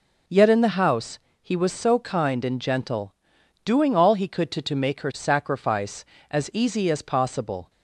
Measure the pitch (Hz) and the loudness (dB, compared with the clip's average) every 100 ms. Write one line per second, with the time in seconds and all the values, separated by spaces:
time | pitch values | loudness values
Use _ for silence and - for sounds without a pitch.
0 | _ _ _ 180 214 220 233 185 180 117 | _ _ _ 4 6 6 4 2 0 0
1 | - - _ _ _ 175 180 - 233 240 | -4 -18 _ _ _ -2 -2 0 0 0
2 | - 185 143 127 127 127 135 131 123 113 | 0 -2 0 -2 -4 -4 -2 -4 -2 -6
3 | 101 _ _ _ _ _ - 254 302 190 | -6 _ _ _ _ _ -2 2 2 4
4 | 180 214 190 - 165 - - 139 135 143 | 4 4 -2 -2 -4 -4 -4 -2 -2 -2
5 | 143 - - 143 - 135 127 107 101 - | -6 -6 0 0 0 -4 -2 -2 -4 -12
6 | - - _ 151 139 208 240 214 185 151 | -20 -20 _ -6 -4 -4 -2 -2 -2 -4
7 | - 135 127 - 113 92 90 _ | -2 -2 -2 -4 -8 -10 -10 _